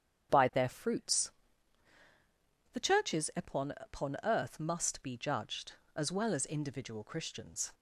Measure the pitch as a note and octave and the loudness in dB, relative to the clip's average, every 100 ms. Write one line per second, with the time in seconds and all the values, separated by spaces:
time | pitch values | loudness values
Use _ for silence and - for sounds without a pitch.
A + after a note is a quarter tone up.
0 | _ _ _ D3 C3 C#3 B2+ - - A3+ | _ _ _ 6 8 4 0 0 -2 -2
1 | - - - _ _ _ _ _ _ - | 0 0 0 _ _ _ _ _ _ -20
2 | - _ _ _ _ _ _ B3 - G4 | -20 _ _ _ _ _ _ -4 4 4
3 | G#4 D#3+ D#3+ - - D3 C#3 - - - | 4 0 0 -4 -4 -2 -2 -6 -12 -6
4 | C#3+ C#3 G3+ A3 B2 - D#3 E3+ - - | -4 -2 2 2 0 -4 -4 0 -2 -2
5 | C3+ A#2+ D3+ B2+ G#2+ - - - _ - | -8 -4 -2 -2 -2 -10 -10 -18 _ -4
6 | D3 F#3 A3+ D3 - D3+ C#3+ C3 A#2 A2 | -2 0 0 0 0 -2 -2 -6 -8 -8
7 | - E3 - - F#2 E2 - - | -6 -6 -6 -10 -12 -8 -8 -6